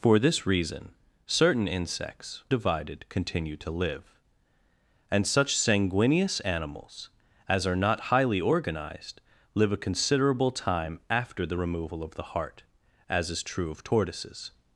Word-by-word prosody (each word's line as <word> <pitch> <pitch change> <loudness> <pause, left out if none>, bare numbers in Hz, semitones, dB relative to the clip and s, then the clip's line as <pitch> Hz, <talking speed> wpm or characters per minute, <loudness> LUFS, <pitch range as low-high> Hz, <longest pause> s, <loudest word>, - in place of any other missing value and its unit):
For 110 -2 +7
this 160 +9 +3
reason 90 -4 -1 0.3
certain 110 -5 +4
insects, 90 -2 -5
divided, 80 - -2
continue 80 -4 -4
to 80 - -9
live, 85 +1 -3 1.1
and 100 0 +2
such 140 0 +4
sanguineous 115 - +3
animals 80 -6 -6 0.4
as 95 -1 +2
are 90 -1 +1
not 105 +6 +1
highly 125 -6 +4
organized 85 - -2 0.4
live 105 0 +4
a 100 - -3
considerable 130 +6 +2
time 85 -8 -3
after 115 -5 -1
the 85 +1 -4
removal 85 -2 -4
of 80 - -12
the - - -11
heart, - - -5 0.4
as - - 0
is 85 0 -2
true 85 -4 -5
of 75 - -13
tortoises. - - -2
95 Hz, 135 wpm, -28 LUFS, 85-120 Hz, 1.1 s, For